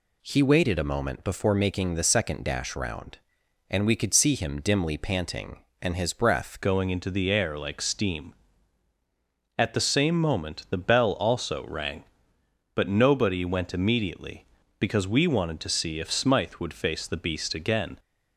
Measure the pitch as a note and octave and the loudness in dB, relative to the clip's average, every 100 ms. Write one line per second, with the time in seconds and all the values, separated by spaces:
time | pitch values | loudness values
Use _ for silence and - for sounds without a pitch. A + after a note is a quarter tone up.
0 | _ _ - C#3 C3+ D3 E3+ D#2+ D2 C#2+ | _ _ -2 2 6 4 4 0 0 -2
1 | C#2 C2 - - A2 G2+ G2+ G2 F#2 E2 | -4 -4 -6 0 2 4 2 0 -2 0
2 | E2 A#2 - C#2 - B1+ - - B1 A1 | 2 2 0 -4 -2 -4 -4 -6 -6 -8
3 | - - _ _ _ _ _ F#2+ G#2+ A2 | -12 -20 _ _ _ _ _ 0 2 2
4 | G2 - D3+ C3 D2+ C#2+ G2+ G2+ E2 D2+ | 2 2 2 0 -2 -2 2 2 2 -2
5 | - F#2 F2 - - - _ _ F#2 F2+ | -2 -2 -2 -8 -10 -16 _ _ -4 -2
6 | E2+ - A#2 - - - G2+ F#2+ F#2+ F2+ | -4 2 2 2 -2 -4 0 2 0 -2
7 | G2 F#2+ F#2 G#2 E2+ D2 D2 D2 - - | -2 -2 2 2 0 -4 -8 -6 -6 -2
8 | G#2 D#2+ E2 - _ _ _ _ _ _ | -2 -2 -10 -20 _ _ _ _ _ _
9 | _ _ _ _ _ - A#2 A#2+ - C#3+ | _ _ _ _ _ -2 0 0 0 2
10 | D3 E3+ D#3+ A2 D2+ D#2 - F#2 F2 A#2+ | 2 2 2 0 -2 -10 -6 -4 4 4
11 | A2+ - G#2 B2 - C#2+ - D#2 D2 D#2 | 4 2 0 0 -2 -6 -6 -6 -6 -8
12 | - _ _ _ _ _ _ - F#2 G2+ | -16 _ _ _ _ _ _ -2 2 4
13 | C3 C#3 G#2+ F#2 F2+ F#2 F2+ F2+ G2 A#2+ | 6 6 2 0 0 -2 -2 0 2 2
14 | F#2+ - - - _ _ _ _ A2 G#2+ | -2 -6 -14 -14 _ _ _ _ 0 0
15 | F#2 A#2+ F3 A#2+ E2 E2 - - E2+ D#2 | 2 2 4 2 0 -4 -4 -4 -4 -6
16 | D#2 - C3 C3+ E2 - E2+ - F2 D#2+ | -4 -2 2 2 0 -6 -8 -4 -4 -4
17 | - E2+ F2 D#2 - D#2+ F#2 A2 D#2+ - | -6 -4 -4 -4 -6 -4 -2 -2 -2 -10
18 | _ _ _ | _ _ _